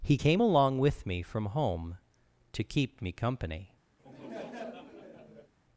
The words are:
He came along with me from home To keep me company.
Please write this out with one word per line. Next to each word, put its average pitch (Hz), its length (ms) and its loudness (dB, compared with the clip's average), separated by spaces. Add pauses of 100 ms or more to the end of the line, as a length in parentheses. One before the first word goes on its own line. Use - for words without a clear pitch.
He 143 140 4
came 160 300 4
along 139 380 6
with 143 280 2
me 87 160 -2
from 107 240 -4
home 90 520 -2 (520)
To 107 140 -6
keep - 360 -4
me 90 120 -6
company. 98 580 -6 (2000)